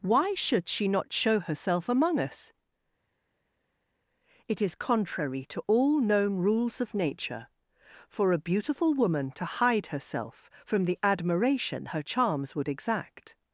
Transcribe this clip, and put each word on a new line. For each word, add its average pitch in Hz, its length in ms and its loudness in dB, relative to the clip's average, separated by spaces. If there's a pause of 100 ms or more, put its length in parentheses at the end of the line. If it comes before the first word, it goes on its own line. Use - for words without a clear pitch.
Why 277 320 2
should - 340 0
she - 200 -2
not 196 260 0
show 220 260 2
herself 175 480 -2
among 285 300 2
us? - 360 -4 (1900)
It 214 140 -2
is 196 140 0
contrary 156 720 -2
to - 200 -8
all 277 340 4
known 202 360 2
rules 220 460 0
of 233 100 -4
Nature 135 560 -4 (640)
for 190 240 2
a 160 100 -2
beautiful 269 480 2
woman 165 400 2
to - 140 -6
hide 233 400 0
herself - 640 -8 (140)
from 196 200 0
the 180 200 0
admiration 190 840 0
her 156 160 -4
charms 151 540 0
would 147 140 -2
exact. - 680 -6 (160)